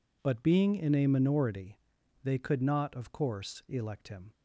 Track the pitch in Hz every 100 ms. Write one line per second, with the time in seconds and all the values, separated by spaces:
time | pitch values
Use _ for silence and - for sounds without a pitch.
0 | _ _ 139 120 160 180 202 202 156 143
1 | 139 135 135 151 127 98 95 - _ _
2 | _ _ 135 131 - 139 135 147 143 127
3 | 113 - 143 101 - - - 135 107 101
4 | - 98 98 _